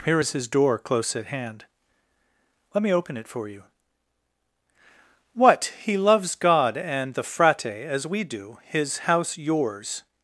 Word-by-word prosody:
Here 160 +1 +3
is 155 0 +1
his 135 -6 -5
door 140 -3 +3
close 115 0 -2
at 110 -2 -6
hand. 120 -6 -9 1.1
Let 205 +1 0
me 200 -4 +1
open 175 -7 -1
it 110 - -12
for 115 -4 -8
you. 100 -1 -16 1.7
What! 250 0 +5
he 215 -4 -2
loves 200 -3 +4
God 170 -3 +3
and 135 -6 -4
the - - -4
Frate 160 -6 +3
as 135 +7 -5
we 205 +4 -3
do. 115 - -12
His 150 -3 -2
house 170 0 0
yours." 145 -10 -3
145 Hz, 150 wpm, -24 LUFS, 120-170 Hz, 1.7 s, What